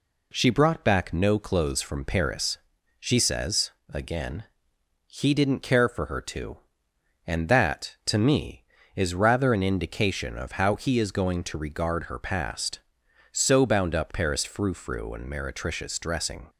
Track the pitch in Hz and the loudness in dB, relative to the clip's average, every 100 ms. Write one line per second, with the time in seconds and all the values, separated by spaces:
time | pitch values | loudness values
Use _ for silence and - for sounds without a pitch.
0 | _ _ _ - 131 110 156 165 - 95 | _ _ _ 2 2 4 2 4 4 4
1 | - 98 101 104 - 90 76 67 - 73 | 2 0 2 2 2 0 2 -2 -4 -6
2 | 67 98 71 52 - - _ _ _ _ | -2 0 0 -2 -4 -6 _ _ _ _
3 | - 123 - 62 67 - - _ _ 73 | -2 2 2 0 -2 -2 -4 _ _ -10
4 | 67 82 64 78 - _ _ _ _ _ | -6 -6 -4 -8 -12 _ _ _ _ _
5 | _ - 135 143 139 135 - 127 123 - | _ -2 0 2 2 0 2 4 4 0
6 | - 127 - - 123 - _ _ _ _ | -6 -6 -8 -8 -10 -12 _ _ _ _
7 | _ _ - 82 82 123 87 - - - | _ _ -4 -2 4 4 4 0 -10 -8
8 | - 107 120 123 60 - _ _ _ - | -2 2 4 2 -2 -14 _ _ _ -2
9 | 92 90 110 123 135 107 95 95 85 - | -2 4 4 4 4 2 2 0 -2 0
10 | 101 - 64 57 62 - 98 104 - 123 | 0 0 -8 -8 -8 0 0 0 0 0
11 | 104 101 92 90 85 80 76 76 82 85 | 0 0 0 -2 -4 -8 -8 -4 -2 -2
12 | - 62 - 95 62 - - - _ _ | -6 -10 -6 -4 -4 -6 -8 -10 _ _
13 | _ _ _ - - 135 127 104 90 80 | _ _ _ -2 4 6 6 4 2 0
14 | 76 - 78 71 - - 101 85 - 58 | -2 -2 0 0 -4 -2 -2 -2 -6 -6
15 | 55 57 62 71 67 - 87 - 71 - | -6 -8 -8 -6 -6 -6 -6 -6 -8 -6
16 | 85 82 - - 78 | -4 -4 -4 -8 -16